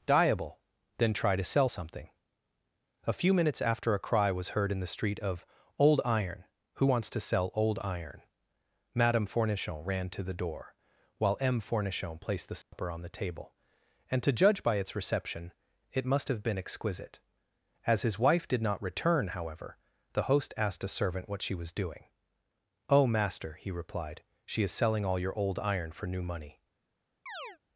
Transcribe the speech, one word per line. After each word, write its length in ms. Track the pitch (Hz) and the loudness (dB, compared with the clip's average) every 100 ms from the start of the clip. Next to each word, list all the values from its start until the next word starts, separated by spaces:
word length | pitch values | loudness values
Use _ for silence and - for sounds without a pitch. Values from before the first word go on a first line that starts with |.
"Diable! 540 | - 147 170 98 78 - _ _ _ - | 4 4 6 2 -2 -10 _ _ _ 0
then 160 | 113 | 0
try 220 | 104 107 | 2 2
to 80 | 95 | 2
sell 260 | 95 147 131 | 2 4 2
something." 440 | - 78 - 76 _ _ _ _ _ _ _ _ _ | 0 -6 -10 -14 _ _ _ _ _ _ _ _ _
A 80 | - | -4
few 200 | - 180 | 0 2
minutes 280 | 190 160 - | 4 2 2
after 340 | 117 117 - | 0 2 0
a 40 | 101 | 0
cry 320 | - 110 101 | 2 2 2
was 200 | 90 90 | 0 0
heard 200 | - 98 | 0 0
in 80 | 95 | 0
the 80 | 92 | -2
street 320 | - 104 101 | -2 -2 0
of 260 | 101 87 - _ _ - | -4 -4 -10 _ _ 4
"Old 240 | 147 143 | 4 6
iron! 400 | 127 110 92 85 - _ _ | 2 0 0 -8 -16 _ _
who 120 | - | 0
wants 260 | 135 120 110 | 2 2 0
to 100 | 113 | -2
sell 300 | - 104 90 | 0 2 0
old 260 | - 110 104 | 2 2 0
iron?" 420 | 101 87 80 - _ _ _ _ _ _ _ | -4 -4 -8 -14 _ _ _ _ _ _ _
Madame 320 | 120 120 117 104 | 2 4 4 2
Fournichon 580 | 117 110 101 - 78 | 2 2 0 -2 -4
ran 260 | 85 95 92 | -2 -2 -2
to 140 | - | -4
the 100 | 92 | -4
door, 400 | 90 87 76 - _ _ _ _ _ | -2 -4 -4 -12 _ _ _ _ _
while 200 | 104 104 | 0 2
M. 200 | 131 123 | 0 0
Fournichon 580 | - 113 101 - 90 82 | 0 0 0 -2 -6 -6
placed 320 | - 98 - | -4 -2 -2
the 60 | - | -4
supper 340 | - - 90 | -6 -6 -6
on 120 | 85 | -6
the 80 | 87 | -8
table, 440 | - 95 82 - _ _ _ _ _ _ | -4 -6 -6 -12 _ _ _ _ _ _
and 120 | 127 | 0
to 80 | 143 | 0
judge 300 | 117 190 202 | 4 4 4
by 140 | - 104 | 0 0
its 200 | 95 104 | -2 -4
reception 580 | - 104 - - 87 _ _ _ _ | -2 -2 -4 -8 -10 _ _ _ _
it 120 | 131 | -4
must 240 | 127 139 - | 0 0 0
have 140 | 117 | -2
been 160 | 110 98 | -2 -2
exquisite. 640 | - - 110 87 - - _ _ _ _ _ _ - | -4 -4 -4 -4 -8 -16 _ _ _ _ _ _ 0
As 160 | 113 | 2
his 160 | 117 101 | 2 2
wife 300 | 127 170 - | 2 2 0
did 140 | 120 | 0
not 200 | 110 101 | 0 -2
return, 460 | 98 - 165 165 98 | -4 -2 0 0 0
however, 500 | 92 82 80 - - _ _ _ | -4 -6 -8 -14 -16 _ _ _
the 100 | - | -4
host 300 | 101 143 - - | 2 2 0 -2
asked 260 | 104 - | -2 0
a 60 | 98 | -2
servant 400 | - 98 90 90 | 0 0 -2 -6
what 140 | 101 | -6
she 120 | - | -4
was 180 | 92 82 | -4 -4
doing. 340 | - 87 73 - _ _ _ _ _ _ _ - | -4 -4 -6 -18 _ _ _ _ _ _ _ 4
"Oh, 160 | 143 131 | 4 6
master," 480 | 113 101 - 80 | 2 0 -2 -6
he 160 | 78 101 | -8 -6
replied, 520 | 87 - 90 78 76 _ _ | -6 -6 -6 -8 -10 _ _
"she 200 | - - | -6 -2
is 80 | 98 | 0
selling 320 | - 113 110 | 2 2 2
all 140 | 98 92 | 0 0
your 180 | 92 107 | 0 -2
old 220 | 98 92 | -2 -2
iron 320 | 104 95 82 | -2 -4 -4
for 160 | - 92 | -6 -4
new 140 | 92 | -4
money." 380 | 90 85 73 - _ _ _ _ _ _ - 762 494 339 _ | -4 -6 -8 -18 _ _ _ _ _ _ -14 -12 -12 -14 _